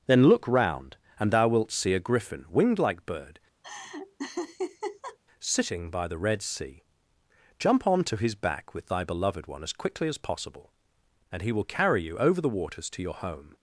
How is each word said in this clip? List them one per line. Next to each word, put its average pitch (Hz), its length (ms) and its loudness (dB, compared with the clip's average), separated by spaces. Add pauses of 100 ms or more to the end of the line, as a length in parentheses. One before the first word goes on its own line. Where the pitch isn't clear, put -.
Then 131 200 8
look 233 200 6
round 82 500 0 (220)
and 107 120 2
thou 113 160 6
wilt 113 240 2
see - 220 0
a 95 60 2
griffin, 90 500 -4
winged 190 300 2
like 104 260 -2
bird, 71 340 -10 (2000)
sitting - 520 -4
by 87 160 -4
the 82 120 -6
Red 107 240 0
Sea; - 420 -10 (760)
jump 254 260 4
on 185 180 4
to - 120 -2
his 110 180 0
back 82 400 -4
with - 140 -10
thy 90 160 -2
beloved 87 420 -2
one 71 160 -12
as 71 100 -10
quickly - 360 -6
as 147 100 -6
possible, - 540 -10 (580)
and 90 120 -8
he 113 100 -2
will 107 120 0
carry 165 380 0
you 82 160 -8
over 170 220 2
the 151 80 0
waters 85 420 -4
to - 120 -10
your 87 120 -6
home. 78 480 -10